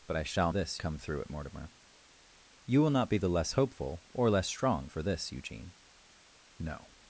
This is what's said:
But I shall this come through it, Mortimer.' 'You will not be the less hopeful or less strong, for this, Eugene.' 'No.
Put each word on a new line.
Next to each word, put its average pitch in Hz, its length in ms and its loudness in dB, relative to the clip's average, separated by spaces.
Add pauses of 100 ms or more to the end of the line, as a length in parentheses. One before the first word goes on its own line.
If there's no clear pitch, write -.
But 85 80 -2
I 78 80 0
shall 85 280 2
this - 300 -2
come 78 180 -4
through 73 240 -6
it, - 80 -10
Mortimer.' 73 420 -10 (920)
'You 127 160 6
will 156 80 6
not 135 200 4
be 110 80 4
the 92 120 2
less 85 240 2
hopeful 78 500 -2 (100)
or 120 160 4
less 98 180 4
strong, 78 420 0
for 78 160 -6
this, 85 300 -2
Eugene.' 65 400 -12 (840)
'No. 80 320 -8 (180)